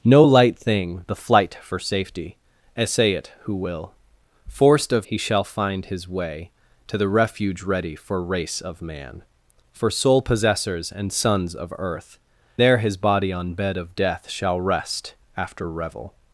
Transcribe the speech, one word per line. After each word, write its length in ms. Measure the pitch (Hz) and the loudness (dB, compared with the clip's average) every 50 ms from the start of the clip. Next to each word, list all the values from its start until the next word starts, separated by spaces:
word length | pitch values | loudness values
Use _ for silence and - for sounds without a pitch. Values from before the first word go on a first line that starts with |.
| - | 6
No 200 | 117 131 143 | 8 8 8
light 360 | 156 147 131 127 123 120 - | 8 8 8 6 6 6 2
thing 440 | _ - 117 107 101 92 87 87 90 - | _ -2 0 0 0 -2 -4 -8 -10 -8
the 80 | - 101 | -8 -8
flight 420 | - - - 117 104 95 - - - | -8 2 4 4 4 4 2 -8 -18
for 160 | - - 95 | -10 -8 -8
safety, 600 | 90 - - 104 98 92 - - 90 78 87 - _ _ _ _ _ _ _ _ | -8 -4 -4 -4 -4 -4 -4 -8 -10 -10 -10 -14 _ _ _ _ _ _ _ _
essay 340 | 120 110 - - - 113 104 | -4 -4 -2 2 2 2 2
it 200 | 95 78 - - - _ | 2 -2 -6 -12 -20 _
who 120 | - - 104 | -8 -6 -6
will! 380 | 92 95 90 87 78 85 - _ _ _ _ _ _ _ _ _ _ _ | -4 -4 -6 -6 -8 -10 -12 _ _ _ _ _ _ _ _ _ _ _
Forced 460 | - - - 139 143 147 143 - - 127 | -18 0 4 6 6 6 6 2 0 -2
of 100 | 113 101 | -2 0
he 100 | - 110 | -2 -6
shall 280 | 101 - - 110 101 98 | -6 -2 0 0 0 0
find 420 | - - - 101 98 95 95 95 | -2 -4 -4 -2 -2 -2 -4 -6
his 220 | - 101 90 90 | -8 -10 -10 -8
way 420 | 90 90 92 87 82 76 78 87 - _ _ _ _ _ _ _ | -8 -6 -6 -6 -6 -8 -10 -14 -16 _ _ _ _ _ _ _
to 100 | - - | -8 -2
the 100 | 101 104 | -2 0
refuge 540 | 98 98 110 110 107 - - 107 98 92 87 | 2 2 2 2 0 -2 -4 -4 -4 -4 -4
ready 320 | 98 95 95 92 87 85 76 | -4 -4 -4 -4 -4 -6 -12
for 300 | - - - 101 92 87 | -14 -10 -6 -6 -6 -4
race 360 | 87 95 90 80 - - - | -2 -4 -4 -4 -6 -8 -10
of 220 | - 92 82 - | -10 -10 -12 -10
man, 400 | 85 80 78 71 69 62 - - - _ _ _ _ _ _ _ _ _ | -12 -12 -12 -12 -14 -14 -16 -18 -20 _ _ _ _ _ _ _ _ _
for 200 | _ - 117 107 | _ -2 -2 -2
soul 320 | - - - 139 131 131 127 | 0 2 4 4 4 4 4
possessors, 680 | - 123 107 110 110 101 - - 104 90 82 85 - | 2 0 2 2 2 2 0 -2 -6 -6 -6 -8 -10
and 200 | - 98 101 95 | -8 -6 -6 -6
sons 420 | - - - 117 104 95 90 85 85 | -4 -2 0 2 2 2 0 -4 -6
of 180 | - - 85 - | -10 -10 -12 -8
earth; 400 | - 92 92 80 71 - - - _ _ _ _ _ _ _ _ | -8 -6 -6 -6 -8 -10 -18 -20 _ _ _ _ _ _ _ _
there 200 | - 120 127 127 | 2 4 4 4
his 180 | 117 110 107 98 | 4 2 -2 -2
body 380 | 92 107 104 101 98 98 95 92 | 0 2 2 2 2 0 -2 -4
on 180 | 90 87 90 | -4 -6 -6
bed 240 | 87 95 101 98 92 | -4 -4 -4 -4 -4
of 200 | 92 87 87 - | -4 -8 -8 -4
death 340 | - 98 92 82 - - - | -2 -2 -2 -2 -4 -10 -14
shall 280 | - - 101 95 90 | -8 -4 -2 -2 0
rest 560 | 90 92 98 92 82 - - - - - - - _ _ _ _ | 0 0 0 0 0 -2 -6 -10 -10 -10 -14 -20 _ _ _ _
after 340 | - 87 - - - 90 85 | -8 -8 -6 -8 -10 -10 -8
revel. 440 | 80 82 82 82 - - 60 - _ _ _ _ | -6 -6 -8 -8 -8 -12 -14 -16 _ _ _ _